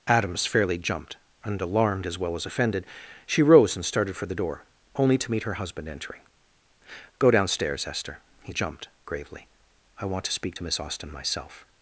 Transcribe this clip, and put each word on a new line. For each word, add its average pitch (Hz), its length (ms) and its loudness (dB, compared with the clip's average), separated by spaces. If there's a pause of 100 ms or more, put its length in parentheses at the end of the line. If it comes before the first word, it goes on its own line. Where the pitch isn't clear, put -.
Adams 101 380 2
fairly 92 320 2
jumped, 85 400 -6 (260)
and 101 180 -4
alarmed 95 460 2
as 82 100 -6
well 87 180 -4
as 82 100 -6
offended, 107 400 -2 (400)
she - 180 2
rose 143 320 10
and 87 100 -6
started 98 300 -2
for - 100 -6
the 90 100 -6
door, 82 300 -4 (300)
only 135 220 4
to 117 140 -4
meet 110 120 -2
her 101 120 -4
husband 87 320 -8
entering. - 340 -12 (1000)
"Go 131 100 8
downstairs, 95 560 2
Esther," - 340 -10 (220)
he - 100 -14
jumped, 87 400 -6 (180)
gravely, 73 420 -12 (500)
"I - 60 -8
want 92 220 -4
to - 60 -4
speak - 220 -6
to - 100 -10
Miss 82 160 -4
Austin 78 300 -10
myself." - 560 -8 (160)